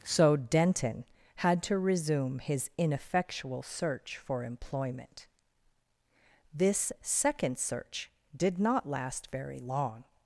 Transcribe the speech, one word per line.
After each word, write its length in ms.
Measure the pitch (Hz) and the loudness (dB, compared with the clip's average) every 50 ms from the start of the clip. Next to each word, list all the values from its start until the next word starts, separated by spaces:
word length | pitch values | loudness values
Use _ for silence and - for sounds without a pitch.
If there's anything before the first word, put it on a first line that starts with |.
| - | -6
So 320 | - - - 165 151 151 | 0 4 6 8 8 8
Denton 680 | 143 127 117 - 160 165 180 185 - - 113 110 - - _ - _ _ _ _ | 4 2 2 4 6 6 6 4 2 0 -2 -4 -6 -12 _ -20 _ _ _ _
had 260 | - - 180 175 175 - | 0 4 4 4 4 2
to 140 | - 208 | 0 0
resume 640 | 190 185 190 185 180 156 151 156 143 135 127 135 127 | 2 2 2 2 2 2 0 0 0 0 -2 -4 -6
his 300 | - - 147 131 - - _ | -2 -2 -2 -2 -2 -6 _
ineffectual 840 | - 175 156 143 135 - - - 180 180 - - - - 131 127 127 127 | 0 0 0 0 -2 -4 0 0 0 0 0 -8 -10 -8 -8 -8 -8 -8
search 560 | - - - 180 160 135 120 _ - - - | -10 -6 -4 -2 -2 -2 -4 _ -12 -14 -12
for 240 | - - 135 123 120 | -6 -4 -4 -4 -4
employment. 840 | 117 123 - - - - 135 135 127 127 127 - _ _ - - _ _ _ _ _ _ _ _ _ _ _ _ _ _ _ _ _ _ _ _ _ _ _ _ _ - | -6 -8 -10 -8 -6 -4 -4 -4 -4 -6 -8 -12 _ _ -20 -20 _ _ _ _ _ _ _ _ _ _ _ _ _ _ _ _ _ _ _ _ _ _ _ _ _ 0
This 380 | 147 185 196 208 - - - - _ | 2 4 4 4 2 -2 -2 -6 _
second 560 | - - - - - 285 302 - - 135 127 - | -4 -2 0 2 2 2 2 2 -2 -2 -2 -2
search 520 | - - 123 120 - _ - - - - _ _ _ _ - | -4 -4 -4 -6 -8 _ -12 -12 -12 -12 _ _ _ _ -4
did 240 | 135 170 196 180 175 | 0 0 0 2 2
not 300 | 202 226 254 247 - 143 | 0 2 2 0 -2 -2
last 400 | 143 131 127 131 - - - - | -4 -4 -4 -4 -6 -8 -8 -8
very 280 | - 131 135 139 135 135 | -8 -8 -8 -8 -10 -10
long. 460 | 123 123 131 143 143 120 110 117 127 _ _ _ _ | -8 -4 -2 -2 -2 -2 -4 -10 -20 _ _ _ _